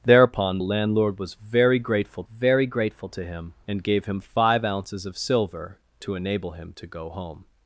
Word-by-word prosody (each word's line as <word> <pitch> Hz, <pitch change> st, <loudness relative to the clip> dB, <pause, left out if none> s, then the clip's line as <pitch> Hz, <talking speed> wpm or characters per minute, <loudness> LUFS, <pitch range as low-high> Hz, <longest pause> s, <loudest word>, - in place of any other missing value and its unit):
Thereupon 120 Hz, -6 st, +6 dB
landlord 105 Hz, +1 st, 0 dB
was 90 Hz, -2 st, -8 dB
very 120 Hz, +4 st, +3 dB
grateful 105 Hz, -6 st, -3 dB
very 130 Hz, +4 st, +2 dB
grateful 110 Hz, -6 st, -4 dB
to 95 Hz, -2 st, -9 dB
him, 85 Hz, -1 st, -12 dB
and 100 Hz, -3 st, -5 dB
gave 105 Hz, +1 st, 0 dB
him 100 Hz, -2 st, -5 dB
five 115 Hz, +3 st, +2 dB
ounces 100 Hz, -2 st, -5 dB
of 90 Hz, -, -11 dB
silver -, -, -2 dB, 0.2 s
to 100 Hz, -, -6 dB
enable 95 Hz, -1 st, -4 dB
him 85 Hz, +2 st, -15 dB
to -, -, -15 dB
go 80 Hz, -1 st, -12 dB
home. 85 Hz, -4 st, -12 dB
100 Hz, 170 wpm, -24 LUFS, 90-115 Hz, 0.2 s, Thereupon